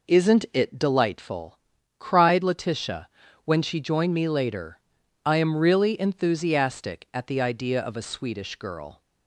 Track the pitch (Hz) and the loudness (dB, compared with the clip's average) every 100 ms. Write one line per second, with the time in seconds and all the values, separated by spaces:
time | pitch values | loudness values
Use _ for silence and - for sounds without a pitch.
0 | - 180 185 226 - 135 117 127 147 131 | 4 4 6 4 4 -2 -2 0 0 2
1 | 110 92 - 92 80 _ _ _ _ _ | 2 -2 -10 -10 -10 _ _ _ _ _
2 | - 180 170 180 185 175 - 156 - 82 | 2 4 6 6 2 -2 -4 -4 -6 -10
3 | - _ _ _ - 160 - 165 135 156 | -12 _ _ _ 0 0 0 -6 -2 -2
4 | 175 165 160 151 123 101 80 - _ _ | 0 -2 -2 -2 -2 -4 -12 -18 _ _
5 | _ _ - 160 160 156 165 190 208 220 | _ _ -2 0 0 2 4 4 2 0
6 | 196 190 170 165 170 147 131 - - 85 | -4 -2 -2 0 0 0 0 -2 -10 -10
7 | - 127 - 135 123 117 127 127 107 110 | -10 -10 -4 -2 -2 -4 -2 -2 -4 -10
8 | - - 131 101 98 - 104 82 73 - | -10 -8 -8 -8 -10 -12 -12 -10 -14 -18
9 | _ _ | _ _